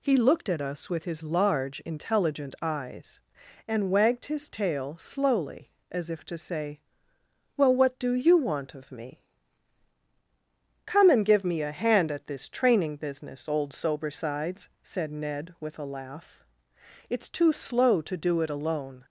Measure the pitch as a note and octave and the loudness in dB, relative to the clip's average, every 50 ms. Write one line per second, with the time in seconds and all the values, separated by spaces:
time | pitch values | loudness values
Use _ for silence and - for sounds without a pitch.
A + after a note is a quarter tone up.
0 | _ C#4 C#4 B3+ A3 A#3+ E4+ - - - F3 C#3+ C#3+ C#3 C#3+ - - - F3 E3 | _ 2 2 4 6 4 4 2 0 -4 -2 -2 -2 -6 -6 -8 -6 -6 -6 -4
1 | - F#3 E3 D#3 D#3+ D3+ D#3+ F3 G3 G#3 E3+ C3+ C3 C#3 C#3 - - E3+ D#3+ D3+ | -4 -6 -6 -6 -6 -4 0 0 2 2 0 0 -2 -6 -8 -10 -8 -8 -8 -8
2 | - - A3 G#3+ F3+ D#3+ D3 - C#3+ C3+ - _ E3 D#3+ D#3 D3 C3 B2+ - A2 | -4 -2 0 0 0 0 -2 -4 -10 -10 -10 _ -6 -4 -4 -4 -6 -8 -12 -14
3 | D3 - - _ _ _ _ _ - - - - _ - A3 G#3+ G3+ F#3 F#3 G3+ | -16 -18 -20 _ _ _ _ _ -20 -20 -20 -20 _ -2 -2 -2 0 2 2 4
4 | G#3+ A#3 B3 A#3+ - - D4+ C#4+ - - - - G#3 F3+ D3+ C#3 C3 C#3 D#3+ - | 4 4 2 0 -4 -6 -6 -6 -6 -10 -6 -2 -2 0 0 -2 -4 -6 -8 -10
5 | - - - C#4 C#4 C#4 B3 G3 D3+ C#3 - - B2+ _ _ _ _ _ - F3+ | -12 -10 -4 0 2 2 2 2 -2 -4 -10 -14 -18 _ _ _ _ _ -8 -6
6 | E3 D#3+ E3 D#3 - - F3 D#3+ - - F3 D#3 D3+ D3 D3 _ _ _ _ _ | -4 -6 -8 -8 -8 -10 -10 -8 -6 -6 -6 -6 -6 -6 -10 _ _ _ _ _
7 | _ _ _ _ _ _ _ _ _ _ _ - C#4+ C4 B3+ B3+ C4 B3+ - _ | _ _ _ _ _ _ _ _ _ _ _ 4 4 4 6 6 4 4 4 _
8 | - B3 B3 B3+ B3+ D#4+ F4+ E4+ C4+ G#3 D#3 C#3+ C3+ - - C3+ C3 _ C3 A2+ | -2 0 0 4 6 6 6 6 6 2 -2 -2 -4 -8 -14 -16 -14 _ -12 -12
9 | A2+ B2+ - _ _ _ _ _ _ _ _ _ _ _ _ _ _ _ _ _ | -12 -12 -14 _ _ _ _ _ _ _ _ _ _ _ _ _ _ _ _ _
10 | _ _ _ _ _ _ _ _ _ _ _ _ _ _ _ _ _ - - G4+ | _ _ _ _ _ _ _ _ _ _ _ _ _ _ _ _ _ 0 4 6
11 | G4+ F#4 D4 A3+ G3+ G#3+ G#3 G3+ F#3 F3+ E3+ D#3+ D3 D3 D3 D#3 G3+ A3+ A3+ G3 | 8 8 8 6 6 4 4 4 4 -2 -2 -2 -2 -4 -4 -2 2 4 4 4
12 | E3+ D3+ D3 C#3+ _ - C#3+ C3 - - - - - B3+ A#3+ G#3 E3 D3+ D3 C#3+ | 4 2 -2 -6 _ -8 -8 -8 -8 -12 -6 0 4 4 4 4 4 0 -4 -6
13 | D#3 C#3+ C#3 - D3+ C#3 C#3 - - - D3+ D3+ D3 C#3+ - - - D#3+ D3+ D3 | -6 -8 -6 -8 -10 -12 -12 -10 -4 -2 0 0 0 -2 -6 -2 -2 -2 -2 0
14 | D#3+ D3+ - - - D3+ C#3+ D3 D#3 F3 F#3 - - _ _ _ _ - - G3 | -4 -6 -6 -4 -4 -2 -2 -2 -4 -4 -6 -8 -16 _ _ _ _ -8 -4 -4
15 | D#3+ D3+ D3+ D3+ D3+ D3 D3 C#3+ D#3+ E3+ E3 _ D3+ D#3 - - D3 C#3 C#3 C3+ | -4 -4 -4 -6 -4 -4 -4 -6 -8 -10 -12 _ -10 -10 -8 -8 -8 -8 -8 -8
16 | C3+ C3 C3+ E3 - - - _ _ _ _ _ _ _ _ _ - - - - | -10 -10 -12 -14 -16 -20 -20 _ _ _ _ _ _ _ _ _ -20 -20 -20 -20
17 | _ _ B3 A#3+ - - - - E4+ E4 D4 - - - A#3+ A#3+ B3+ B3+ G#3+ E3 | _ _ -6 -6 -6 -10 0 4 4 4 4 2 -4 -2 2 4 4 4 4 2
18 | D3+ - F#3+ E3 - F3 E3+ E3 D#3+ D3+ D3 C#3+ D3 D#3+ E3 D3+ C3+ C3+ C3 B2+ | 0 -4 -8 -2 0 0 2 2 0 -2 -4 -4 -2 -2 -2 -2 -6 -10 -14 -18
19 | B2+ _ | -20 _